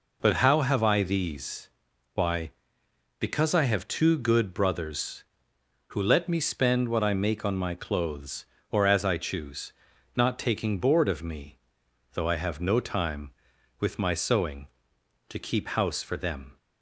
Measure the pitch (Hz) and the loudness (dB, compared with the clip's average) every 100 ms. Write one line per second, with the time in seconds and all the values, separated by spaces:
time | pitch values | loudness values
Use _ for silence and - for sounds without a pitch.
0 | _ _ 110 85 131 156 131 131 107 104 | _ _ 2 4 4 4 2 2 2 2
1 | 95 98 87 71 - - - _ _ _ | 2 0 -2 -6 -10 -12 -16 _ _ _
2 | _ - 87 85 80 _ _ _ _ _ | _ -2 0 0 -4 _ _ _ _ _
3 | _ _ - - 156 180 135 101 - - | _ _ -4 0 2 2 2 0 -2 2
4 | 160 160 113 117 104 87 95 82 78 73 | 2 2 2 2 2 0 0 0 -6 -6
5 | - - _ _ _ _ _ _ _ 113 | -8 -12 _ _ _ _ _ _ _ -2
6 | 98 151 170 165 - - 127 123 120 117 | 4 2 2 -2 -2 0 2 2 2 2
7 | 104 98 104 104 104 98 90 87 - 95 | 2 2 0 0 0 0 -2 -4 -2 0
8 | 85 71 69 - - _ _ 107 98 101 | 0 -4 -10 -12 -14 _ _ 2 4 4
9 | 95 85 - 90 71 71 - _ _ _ | 2 -2 -2 -6 -6 -12 -14 _ _ _
10 | _ - 123 123 - 104 110 98 123 165 | _ 0 0 0 -2 -2 -2 0 2 2
11 | 120 78 82 78 71 _ _ _ _ _ | 2 0 -4 -8 -12 _ _ _ _ _
12 | _ - 82 82 87 76 87 117 - 101 | _ -4 -2 0 -2 -2 0 0 0 -2
13 | 82 76 73 _ _ _ _ _ 104 - | -2 -4 -10 _ _ _ _ _ -4 0
14 | 92 85 - 117 82 69 69 _ _ _ | -2 -2 0 0 0 -6 -14 _ _ _
15 | _ _ _ - - 110 - - 95 - | _ _ _ -12 -2 -2 -2 -2 -2 -2
16 | - 82 90 73 67 - _ _ | -6 -4 -4 -6 -10 -20 _ _